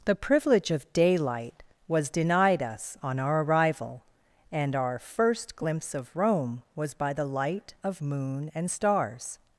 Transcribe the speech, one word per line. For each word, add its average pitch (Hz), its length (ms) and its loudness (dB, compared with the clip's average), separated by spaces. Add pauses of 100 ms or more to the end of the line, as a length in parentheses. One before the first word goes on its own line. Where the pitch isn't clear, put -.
The 202 100 2
privilege 277 560 2
of 151 220 -2
daylight 147 680 2 (260)
was 156 220 0
denied 175 540 4
us - 400 -8
on 131 160 -4
our 151 240 0
arrival, 156 600 0 (480)
and 143 240 -2
our 127 220 -2
first - 580 -2
glimpse 156 380 -4
of 135 220 -8
Rome 156 480 0 (120)
was 151 200 -6
by 143 180 -2
the 147 120 -2
light 139 580 -4
of 190 180 -4
moon 139 540 -4
and 175 160 -4
stars. 160 680 -2 (180)